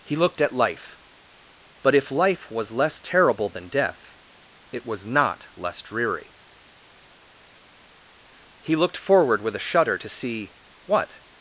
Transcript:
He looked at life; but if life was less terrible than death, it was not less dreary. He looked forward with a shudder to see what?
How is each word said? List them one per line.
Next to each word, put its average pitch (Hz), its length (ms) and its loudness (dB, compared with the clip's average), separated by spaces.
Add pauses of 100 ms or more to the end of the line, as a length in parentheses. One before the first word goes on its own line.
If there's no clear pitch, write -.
He 147 120 -6
looked 165 260 0
at 147 120 2
life; 113 460 -2 (840)
but 135 120 4
if 135 160 2
life 175 400 -2
was 110 200 -6
less 139 280 -2
terrible 123 500 2
than 90 200 -12
death, - 460 -4 (560)
it 120 140 -8
was 104 200 -8
not 123 520 -2
less 87 260 -8
dreary. 107 500 -6 (2250)
He 156 160 -2
looked 170 200 0
forward 135 460 4
with 107 120 -2
a 101 60 -6
shudder 139 360 2
to 107 120 -12
see 113 440 -8 (320)
what? - 360 -2 (200)